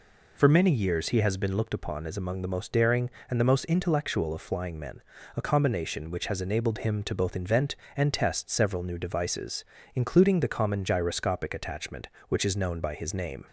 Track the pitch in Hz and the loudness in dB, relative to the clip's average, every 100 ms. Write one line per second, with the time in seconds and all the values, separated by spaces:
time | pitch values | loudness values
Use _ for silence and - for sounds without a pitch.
0 | _ - _ - 143 160 190 127 95 82 | _ -20 _ 4 6 8 6 4 2 0
1 | - 120 104 95 98 98 110 104 - 76 | 2 2 2 0 0 0 -2 -4 -4 -6
2 | 80 98 90 92 92 92 - 117 113 123 | -6 -6 -6 -4 -2 -4 0 2 4 2
3 | 123 - - 120 120 135 - 170 180 151 | -2 -8 -6 0 4 2 2 0 2 0
4 | - 107 80 78 - 90 90 80 71 - | 0 -2 -2 -4 -4 -4 -4 -6 -10 -12
5 | _ - - - - 147 143 95 80 - | _ -20 -10 -8 0 2 2 0 -4 -6
6 | 78 87 - 95 92 113 113 110 113 107 | -6 -6 -4 -4 0 0 0 0 -2 -2
7 | - 101 92 98 90 117 143 - - - | -4 -2 0 -2 0 2 0 -6 -10 0
8 | 143 - 95 - - - 104 92 90 87 | 0 2 0 -2 -6 0 2 0 -4 -4
9 | 87 87 87 - - - - - - 127 | -4 -2 -2 -4 -6 -10 -12 -20 -8 -4
10 | 120 170 190 185 131 - 107 101 95 92 | 4 6 6 4 0 0 0 0 0 0
11 | 87 - 101 92 78 - - 73 - 65 | 0 0 -2 -2 -4 -6 -8 -8 -10 -12
12 | - - - 87 101 95 92 85 80 76 | -14 -20 -4 0 0 0 -2 -2 -4 -4
13 | 76 92 85 65 - | -6 -4 -6 -8 -14